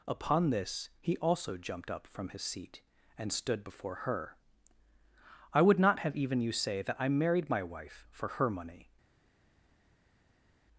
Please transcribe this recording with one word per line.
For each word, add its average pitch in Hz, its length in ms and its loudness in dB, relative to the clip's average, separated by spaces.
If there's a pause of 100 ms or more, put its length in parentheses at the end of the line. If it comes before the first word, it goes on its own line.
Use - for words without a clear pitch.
Upon 160 420 2
this 104 400 -2 (100)
he - 180 -2
also 165 400 -2
jumped 90 340 -8
up 87 160 -8
from 98 220 -8
his - 120 -10
seat, - 400 -10 (360)
and 107 140 -6
stood 110 320 -2
before 95 320 -10
her. 95 420 -6 (1160)
"I 143 80 6
would 185 180 8
not 190 200 6
have 147 160 -2
even 135 260 0
you 117 100 0
say 101 300 -2
that 117 180 -2
I 131 100 2
married 156 400 2
my 110 140 2
wife 85 460 -12
for - 200 -6
her 127 220 2
money." 85 420 -8 (1900)